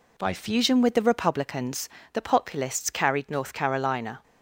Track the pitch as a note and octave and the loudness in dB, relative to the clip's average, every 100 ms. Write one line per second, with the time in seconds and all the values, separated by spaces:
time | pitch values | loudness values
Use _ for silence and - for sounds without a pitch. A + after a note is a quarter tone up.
0 | _ _ F#3+ F3+ - A3+ A#3+ B3+ A#3+ A#3 | _ _ -4 -4 -2 0 4 4 4 4
1 | A3 A#3 F3+ C#3+ C#3 C#3 B2 - - - | 2 2 0 0 -4 -4 -6 -6 -10 -14
2 | - A3 - B3 - D3+ C3 - - - | -10 -10 2 2 2 -6 -4 -4 -6 0
3 | D3+ C#3 - C#3+ C3 - C#3 C3+ C3+ B2+ | 0 0 -2 -6 -6 -2 -2 0 0 -2
4 | A2+ A#2+ _ _ | -4 -10 _ _